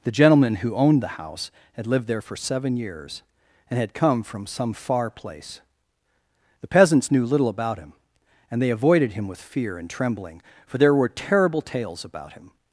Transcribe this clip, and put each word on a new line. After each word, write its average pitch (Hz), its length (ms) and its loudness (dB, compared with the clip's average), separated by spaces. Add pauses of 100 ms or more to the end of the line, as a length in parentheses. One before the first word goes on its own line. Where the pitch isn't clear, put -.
The 123 80 -2
gentleman 139 440 6
who 107 200 -4
owned 143 280 4
the 90 60 -8
house 80 420 -14 (220)
had 110 140 -10
lived 123 200 -2
there 113 140 -4
for - 140 -14
seven 131 400 -4
years, 87 480 -10 (460)
and 120 100 -2
had 110 140 -4
come 131 300 2
from 101 240 -12
some 117 260 -4
far 123 360 -4
place. - 520 -16 (1000)
The - 80 -14
peasants 160 420 6
knew 127 140 2
little 135 240 0
about 110 300 -6
him, 76 140 -20 (580)
and 120 120 -2
they 127 80 0
avoided 131 420 4
him 104 140 -6
with 92 140 -12
fear 107 360 -6
and 87 140 -12
trembling, 98 500 -6 (260)
for 127 120 -8
there 143 160 6
were 131 140 2
terrible 185 520 0
tales 101 440 -8
about 76 280 -14
him. 87 200 -20 (200)